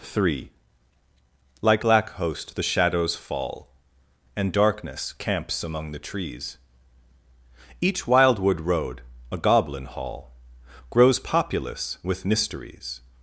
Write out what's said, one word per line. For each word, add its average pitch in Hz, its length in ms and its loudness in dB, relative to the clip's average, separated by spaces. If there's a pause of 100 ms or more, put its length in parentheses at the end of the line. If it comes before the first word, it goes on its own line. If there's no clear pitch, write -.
Three, 78 500 0 (1080)
Like 110 240 2
black 113 320 4
host - 440 -6
the 90 80 -4
shadows 85 520 0
fall, - 520 -8 (680)
And 98 180 -2
darkness 101 600 0
camps - 520 -4
among 80 260 -6
the 76 80 -8
trees; 80 580 -8 (1200)
Each 180 260 -2
wildwood 113 540 4
road, 78 400 -2 (300)
a 95 60 -6
Goblin 82 480 2
Hall, - 460 -10 (580)
Grows 123 300 6
populous - 840 -4
with 90 220 -2
mysteries. - 760 -4 (220)